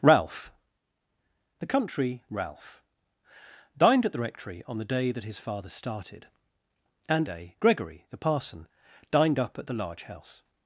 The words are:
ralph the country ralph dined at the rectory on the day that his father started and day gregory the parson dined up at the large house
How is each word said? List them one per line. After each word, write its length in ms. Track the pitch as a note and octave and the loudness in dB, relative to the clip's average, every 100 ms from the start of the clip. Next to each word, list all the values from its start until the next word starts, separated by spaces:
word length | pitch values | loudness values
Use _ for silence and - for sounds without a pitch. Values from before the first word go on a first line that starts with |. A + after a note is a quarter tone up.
ralph 480 | C#3 C#3 D#2+ - - _ _ _ _ _ _ _ _ _ _ _ | 10 8 4 -12 -18 _ _ _ _ _ _ _ _ _ _ _
the 80 | - | -2
country 560 | C#4 A3 - B2+ B2 _ | 0 0 -2 -2 -2 _
ralph 540 | G#2 E2+ D2 - - _ _ _ _ _ - - - _ - | -4 -4 -8 -20 -20 _ _ _ _ _ -20 -20 -20 _ 4
dined 260 | F3+ C4 | 6 6
at 100 | G#3+ | 2
the 60 | B2 | -2
rectory 440 | A#2 - G#2 F2 | -6 -6 -12 -12
on 140 | - A2 | -8 -8
the 60 | |
day 260 | G#2+ C3 B2+ | -2 -2 0
that 140 | A#2+ | -2
his 120 | G2+ G#2 | -8 -10
father 320 | - G2+ F2+ | -8 -8 -8
started 560 | - B2 G#2+ - F2+ - _ _ _ _ _ _ _ - | -12 -8 -8 -10 -18 -20 _ _ _ _ _ _ _ 0
and 220 | D#3+ | 0
day 340 | D3+ E2+ E2+ _ | 0 -4 -12 _
gregory 460 | A3+ F#3+ E2+ D#2+ _ | 4 4 -2 -10 _
the 80 | - | -4
parson 500 | D#3+ D3 - F2 D#2+ _ _ - _ | 0 0 -4 -16 -18 _ _ -20 _
dined 280 | D3 D#3+ C3 | 2 4 2
up 200 | A#2 - | -2 -6
at 80 | - | -6
the 80 | |
large 300 | A#2 F2+ E2+ | -6 -6 -8
house 360 | - G2 - - _ _ | -14 -16 -16 -20 _ _